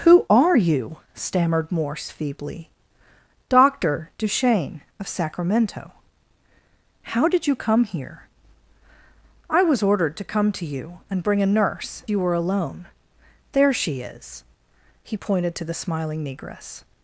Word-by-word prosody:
"Who 345 +1 +9
are 280 +10 +7
you?" 160 - +1
stammered 165 -3 -1
Morse 155 -4 -3
feebly. 150 +2 -8 0.8
"Doctor 255 - +4
Duchesne, 210 - 0 0.2
of 195 - -7
Sacramento." 180 +6 -2 1.1
"How 245 +8 +1
did 355 -2 0
you 285 - +3
come 235 -1 +2
here?" 175 - -10 1.2
"I 335 +4 +5
was 305 - +2
ordered 185 -7 +2
to 200 - -7
come 210 +1 0
to 180 - -7
you 160 +3 -8
and 190 -2 -2
bring 205 +2 +1
a 200 +1 +2
nurse, 215 +3 -1
you 205 -2 +1
were 180 -1 +1
alone. 175 0 -3 0.6
There 275 0 +5
she 145 - -2
is." - - -13 0.6
He 215 - -7
pointed 180 -4 -2
to 170 - -5
the 165 - -5
smiling 160 -2 -4
Negress. 135 -3 -11
180 Hz, 135 wpm, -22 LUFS, 160-220 Hz, 1.2 s, Who